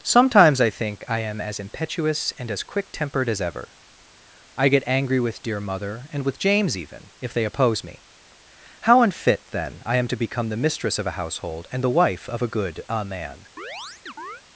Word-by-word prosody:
Sometimes 210 Hz, -, +7 dB
I 115 Hz, -3 st, +4 dB
think 105 Hz, -1 st, -6 dB
I 115 Hz, -2 st, -1 dB
am 110 Hz, -1 st, -5 dB
as 105 Hz, 0 st, -5 dB
impetuous 155 Hz, -, -2 dB
and 125 Hz, -2 st, -8 dB
as 105 Hz, -, -3 dB
quick 200 Hz, -1 st, -5 dB
tempered 140 Hz, -5 st, -2 dB
as 110 Hz, -3 st, -1 dB
ever; 85 Hz, -4 st, -6 dB, 0.8 s
I 135 Hz, +1 st, +5 dB
get 140 Hz, -1 st, +4 dB
angry 130 Hz, 0 st, +2 dB
with 120 Hz, -2 st, -3 dB
dear 110 Hz, -3 st, -4 dB
mother, 100 Hz, +5 st, -7 dB
and 140 Hz, -3 st, -5 dB
with 135 Hz, 0 st, -2 dB
James 200 Hz, -, +3 dB
even, 85 Hz, -6 st, -12 dB
if 125 Hz, -1 st, -7 dB
they 115 Hz, -2 st, +1 dB
oppose 110 Hz, -1 st, +1 dB
me; -, -, -15 dB, 0.8 s
how 240 Hz, +2 st, +8 dB
unfit, 200 Hz, -7 st, +1 dB
then, -, -, -6 dB
I 120 Hz, +2 st, +1 dB
am 125 Hz, -1 st, +1 dB
to -, -, -2 dB
become 115 Hz, -1 st, -3 dB
the 110 Hz, -, -4 dB
mistress 155 Hz, +6 st, 0 dB
of -, -, -4 dB
a -, -, -4 dB
household 80 Hz, +1 st, -6 dB
and 130 Hz, 0 st, -4 dB
the 125 Hz, -1 st, +1 dB
wife 90 Hz, -1 st, +2 dB
of 120 Hz, 0 st, -6 dB
a 120 Hz, -, +1 dB
good 100 Hz, -8 st, -4 dB
a 110 Hz, -2 st, -2 dB
man! 95 Hz, -4 st, -10 dB
120 Hz, 195 wpm, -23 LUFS, 105-140 Hz, 0.8 s, how